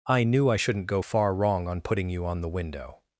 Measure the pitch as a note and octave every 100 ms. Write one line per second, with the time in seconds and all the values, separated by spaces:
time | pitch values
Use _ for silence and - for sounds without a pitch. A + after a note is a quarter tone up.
0 | - B2+ A#2 C3 C#3 G#2+ - G2+ F#2 G2
1 | - A2 G#2 F#2+ G#2 F#2+ F2 F2+ - G2+
2 | F#2 F2+ F2 F2 E2+ F2+ E2 C#2+ B1+ C2
3 | _